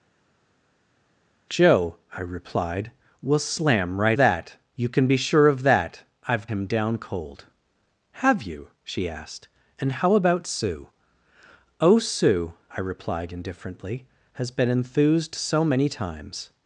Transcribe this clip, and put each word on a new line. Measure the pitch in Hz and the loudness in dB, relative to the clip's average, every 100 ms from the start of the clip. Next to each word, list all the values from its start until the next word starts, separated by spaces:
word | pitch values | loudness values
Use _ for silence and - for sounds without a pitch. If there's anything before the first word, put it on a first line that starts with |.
| _ _ _ _ _ _ _ _ _ _ _ _ _ _ _ | _ _ _ _ _ _ _ _ _ _ _ _ _ _ _
"Joe," | - 175 113 87 - _ | 4 6 6 2 -8 _
I | - | -10
replied, | 90 90 - 107 87 90 113 _ _ _ | -8 -8 -4 -4 -2 -4 -8 _ _ _
"will | 131 147 | -2 -2
slam | - - 151 110 90 95 | -2 -2 2 2 0 0
right | 110 113 | 2 4
that. | 123 87 - - _ | 4 2 -8 -20 _
You | - 120 | -6 -2
can | 139 131 | 2 2
be | |
sure | 131 - 160 147 | 2 2 4 4
of | 139 | 4
that, | 135 110 82 - _ _ - | 4 2 2 -10 _ _ -4
I've | 117 104 | -4 -2
him | 104 98 | -6 -2
down | 113 107 113 | -2 -2 -4
cold." | - 92 73 71 - _ _ _ _ _ _ | -6 -8 -8 -16 -20 _ _ _ _ _ _
"Have | - 262 214 | -2 0 0
you?" | 98 73 71 _ | -4 -12 -14 _
she | - - 87 | -8 -6 -4
asked. | 78 76 - - _ _ - | -6 -14 -18 -20 _ _ -6
"And | 135 | -6
how | 127 180 | 0 2
about | 208 175 175 180 | 4 2 0 -4
Sue?" | - 104 78 69 _ _ _ _ _ - _ _ _ | -6 -4 -6 -12 _ _ _ _ _ -20 _ _ _
"Oh | 165 226 | 4 4
Sue," | 226 - 156 92 85 - _ - | 2 0 2 2 -2 -10 _ -8
I | |
replied | 92 87 - 85 85 | -6 -6 -6 -6 -6
indifferently, | 87 90 90 95 92 92 127 - _ _ | -10 -10 -10 -12 -12 -10 -10 -12 _ _
"has | - 127 | -8 -6
been | 127 120 | 0 0
enthused | 123 123 - 147 160 156 | 0 0 2 4 2 -2
so | - - 156 | -8 -2 0
many | 160 131 143 | 2 2 0
times." | - 92 78 76 - - _ | -2 -6 -6 -12 -14 -16 _